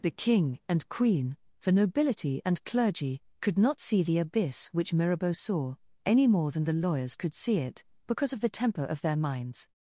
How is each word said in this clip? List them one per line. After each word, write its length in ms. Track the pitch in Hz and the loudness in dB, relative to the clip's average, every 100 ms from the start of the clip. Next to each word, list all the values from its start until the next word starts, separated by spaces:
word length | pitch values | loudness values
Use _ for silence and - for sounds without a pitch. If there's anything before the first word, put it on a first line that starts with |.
The 80 | 175 | -4
King 480 | - 233 226 147 127 - | -2 2 2 2 -2 -2
and 220 | 165 - | -2 -2
Queen, 480 | - 247 170 127 143 - _ | 0 2 2 0 -6 -16 _
for 120 | - | 2
Nobility 720 | 185 202 285 302 - 147 135 | 4 4 2 0 0 -4 -4
and 200 | 190 180 | -2 -4
Clergy, 560 | - 240 226 - 139 131 _ _ | -2 0 0 0 -4 -6 _ _
could 200 | - 180 | -2 2
not 200 | 240 302 | 2 2
see 220 | - 202 | 0 2
the 160 | 170 165 | 2 0
abyss 520 | 165 226 160 - - | 0 -2 -2 -4 -4
which 240 | 170 170 | -2 0
Mirabeau 360 | 165 170 170 175 | 2 2 0 0
saw, 440 | 170 - 180 131 131 - _ - | -2 -2 -2 -4 -8 -18 _ 2
any 200 | 240 269 | 4 6
more 240 | 196 151 | 4 2
than 140 | 156 | 0
the 80 | 156 | 0
lawyers 440 | 160 180 143 127 - | 0 0 -2 -2 -4
could 180 | 170 | -4
see 240 | - - 196 | -2 0 0
it, 260 | 127 - _ - - | -2 -8 _ -20 -8
because 260 | 233 277 | -4 -2
of 80 | 220 | -2
the 80 | 226 | -4
temper 380 | - 240 208 | -2 -2 -2
of 180 | 139 147 | -4 -2
their 160 | 160 151 | -2 0
minds. 520 | 151 127 123 123 - _ _ | -2 -4 -6 -10 -12 _ _